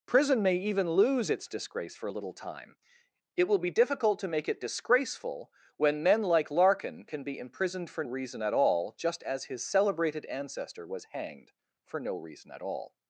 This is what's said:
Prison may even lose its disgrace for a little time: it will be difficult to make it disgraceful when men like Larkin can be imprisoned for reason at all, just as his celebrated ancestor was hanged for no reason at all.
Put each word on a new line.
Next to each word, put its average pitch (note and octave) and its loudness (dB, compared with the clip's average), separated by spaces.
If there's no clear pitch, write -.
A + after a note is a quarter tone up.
Prison C4 4
may F#3 4
even F#3+ 0
lose G#3+ 4
its - -2
disgrace F#2 -6
for A2 -8
a G2+ -4
little G2 -6
time: D2 -12
it F3+ 4
will G#3 4
be F3 0
difficult A3+ 2
to F#3+ -6
make D#3+ -2
it - -2
disgraceful A#2 -2
when D3+ 2
men G#3 6
like E3 2
Larkin F3 2
can C#3+ -10
be C#3 -6
imprisoned F3 -6
for D#3 -6
reason C3 -6
at G#2+ 0
all, G#2 2
just - -4
as C3 -6
his B2+ -8
celebrated E3 0
ancestor A2 -8
was F2+ -6
hanged D#2 -10
for D3+ -8
no G#2 -4
reason D#2 -12
at C2+ -12
all. D2+ -8